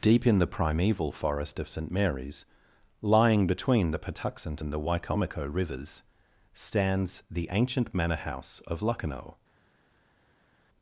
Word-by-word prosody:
Deep 115 +3 +6
in 110 -5 +6
the 90 - +4
primeval 85 0 0
forest 75 +2 -3
of - - -5
Saint 80 0 -3
Mary's, 75 -8 0 0.6
lying 110 -1 +6
between 95 - +2
the 80 - -3
Patuxent 75 0 -5
and 75 -1 -5
the 75 - -2
Wicomico 75 -3 -2
Rivers, 75 -7 -3 0.5
stands 95 -2 +2
the 85 -1 -5
ancient 125 +5 +1
manor 85 -3 0
house 70 -5 -2
of 85 0 -4
Luckenough. 80 - -4
85 Hz, 130 wpm, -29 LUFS, 75-105 Hz, 0.6 s, Deep